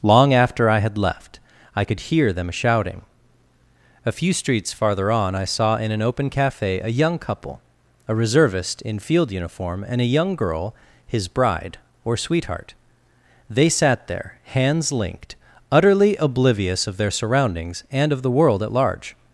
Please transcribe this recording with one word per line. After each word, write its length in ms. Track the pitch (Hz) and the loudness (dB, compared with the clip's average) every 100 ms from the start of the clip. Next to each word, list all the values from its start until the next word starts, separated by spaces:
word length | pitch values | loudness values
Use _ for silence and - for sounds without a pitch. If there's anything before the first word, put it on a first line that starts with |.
Long 300 | 107 113 139 | 6 6 6
after 360 | 127 123 - 113 | 4 2 2 2
I 100 | 110 | 2
had 180 | 107 104 | 0 0
left 420 | 95 - - - _ _ - | -2 -4 -14 -20 _ _ -8
I 100 | - | -4
could 160 | 104 101 | -4 -4
hear 320 | - 160 123 | 0 2 2
them 200 | 87 87 | 0 -4
shouting. 500 | - 120 117 92 92 - _ _ _ _ _ _ _ _ _ | -2 0 2 0 -8 -18 _ _ _ _ _ _ _ _ _
A 80 | 120 | -6
few 180 | - 175 | -2 -2
streets 400 | 180 - 117 - | -2 0 -2 -2
farther 400 | - 110 98 98 | -2 0 0 0
on 240 | 113 98 | 0 0
I 80 | 95 | -2
saw 320 | 95 - 110 | -4 -2 0
in 160 | 113 110 | 0 -2
an 100 | 110 | -2
open 280 | 113 127 139 | -2 -2 -4
cafe 500 | 139 135 - 98 92 | 0 -2 -2 -4 -2
a 80 | 113 | -2
young 300 | 120 156 170 | 0 0 -2
couple, 400 | - 104 - - _ _ _ _ - | -6 -8 -10 -16 _ _ _ _ -4
a 80 | |
reservist 680 | 113 113 131 143 92 90 - | -2 2 4 4 2 -6 -8
in 140 | 110 107 | -8 -8
field 300 | - 165 143 | 0 0 0
uniform 540 | 95 85 - 90 92 98 | -4 -6 -6 -6 -6 -4
and 120 | 123 | -2
a 160 | 120 | 2
young 220 | 143 185 175 | 2 0 -2
girl, 360 | 95 80 95 - _ _ | -2 -2 -6 -10 _ _
his 220 | - 117 92 | -6 -6 -4
bride 500 | - 123 87 90 - _ _ | 0 0 0 -8 -16 _ _
or 100 | 117 | -6
sweetheart. 600 | 117 - 170 - 87 - - _ _ _ _ _ _ _ | -6 -2 -4 -4 -10 -10 -20 _ _ _ _ _ _ _
They 180 | 113 160 | 2 2
sat 400 | - 147 120 - | 4 2 0 -4
there, 280 | 90 - - | -10 -10 -18
hands 460 | - 131 131 160 156 | -6 0 0 0 -2
linked, 440 | 131 92 85 - - _ - _ | -4 -4 -8 -18 -20 _ -20 _
utterly 440 | 143 202 196 208 | 4 6 4 4
oblivious 720 | 202 151 123 127 107 92 92 - | 2 0 2 2 2 0 -2 -4
of 100 | 95 | -2
their 140 | 104 | -2
surroundings 720 | - 110 131 127 85 85 87 - | -2 0 0 0 -2 -8 -10 -6
and 220 | 135 151 | -2 0
of 80 | 135 | 0
the 100 | 127 | 0
world 320 | 127 156 101 | 2 4 2
at 100 | 107 | -2
large. 440 | 123 123 90 - - _ | 0 0 -2 -12 -20 _